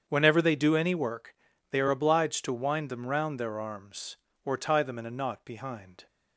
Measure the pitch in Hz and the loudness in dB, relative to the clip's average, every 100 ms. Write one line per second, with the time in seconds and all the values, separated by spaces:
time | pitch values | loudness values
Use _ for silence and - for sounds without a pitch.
0 | _ 143 151 160 165 147 151 160 170 180 | _ 6 6 6 4 4 2 2 0 -2
1 | 123 113 - _ _ _ _ 135 139 135 | -4 -6 -14 _ _ _ _ 0 2 2
2 | 151 160 156 - - 120 135 151 147 120 | 4 4 2 -2 -4 -2 -2 -2 -4 -8
3 | 123 147 156 135 117 107 107 104 101 - | -2 -2 -2 -4 -4 -4 -6 -8 -14 -16
4 | - - _ _ - 131 - 151 131 117 | -14 -16 _ _ -4 -4 2 2 2 -6
5 | 117 123 135 104 - 113 131 113 95 90 | -8 -6 -6 -6 -12 -10 -10 -10 -14 -20
6 | - _ _ | -20 _ _